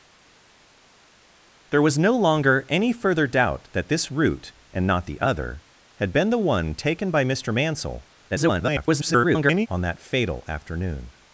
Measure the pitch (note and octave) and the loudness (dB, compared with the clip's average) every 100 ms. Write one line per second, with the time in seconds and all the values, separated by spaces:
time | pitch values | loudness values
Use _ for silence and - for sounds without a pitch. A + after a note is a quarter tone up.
0 | _ _ _ _ _ _ _ _ _ _ | _ _ _ _ _ _ _ _ _ _
1 | _ _ _ _ _ _ - D3 D3+ C#3+ | _ _ _ _ _ _ 0 4 4 4
2 | F#3 B3 F3 D#3 C#3 C3 C3 E3 A#3 A#3 | 2 4 2 4 4 2 2 0 0 0
3 | F#3+ D#3+ C#3+ B2+ A2+ C2+ - G2 - D#3+ | 0 0 2 2 0 -2 -6 -6 -2 -4
4 | - C3+ C3 C2+ - - _ F#2+ F#2 F2+ | -2 0 0 0 -10 -20 _ -2 0 0
5 | - - B2+ F2 B1 C2 _ _ _ _ | -2 -4 -2 -2 -6 -10 _ _ _ _
6 | G2+ C3+ G3+ A#3+ F#3 G#2 D#2+ D2+ D3 E3 | 0 0 2 0 0 0 -2 -2 -4 -2
7 | G3 D#3 C3 C3 - A2+ D#3 D3+ C#2 B1 | -2 0 0 -2 -2 -2 -2 -4 -8 -10
8 | - _ _ G2+ D#3+ F#2 D3+ D3 - D3+ | -14 _ _ 0 2 2 0 -2 0 0
9 | - E3 E3+ D#3 C#3+ F3+ A3+ F2+ F2 E2 | 2 2 2 2 2 0 0 -2 -2 -6
10 | - C3 G#2 B1+ - D2+ - E2+ F#2 C#2+ | -4 -2 -2 -4 -8 -10 -8 -6 -4 -6
11 | B1 - _ | -10 -20 _